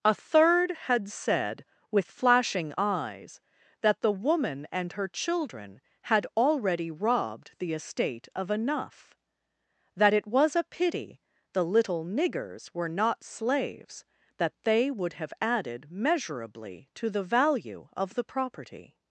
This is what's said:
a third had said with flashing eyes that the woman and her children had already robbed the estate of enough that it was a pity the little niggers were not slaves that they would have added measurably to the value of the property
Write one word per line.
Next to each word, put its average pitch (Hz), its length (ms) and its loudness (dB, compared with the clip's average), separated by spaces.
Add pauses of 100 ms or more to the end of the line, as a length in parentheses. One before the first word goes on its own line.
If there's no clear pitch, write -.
a 214 120 4
third 339 560 4 (160)
had 214 240 0
said 120 520 -2 (280)
with 202 160 2
flashing 240 720 2
eyes 127 640 -4 (400)
that 208 180 4
the 214 120 2
woman 196 600 0
and 180 220 -2
her 196 160 -4
children 127 720 -6 (220)
had 214 220 2 (120)
already 208 520 2
robbed 156 720 -2
the 170 140 -4
estate 151 600 -4
of 185 140 -6
enough 226 680 -4 (800)
that 202 180 6
it 214 140 2
was 269 280 4
a 339 100 2
pity 190 540 -4 (340)
the 180 120 2
little 180 400 2
niggers 170 680 -4
were 170 140 -2
not 202 340 -2
slaves - 840 -4 (320)
that 165 160 0 (120)
they 226 260 4
would 185 240 -4
have 160 260 -8
added 143 480 -2
measurably 131 1040 -4
to - 160 -4
the 196 140 -2
value 185 720 0
of 190 160 -4
the 240 120 -4
property 139 720 -8 (140)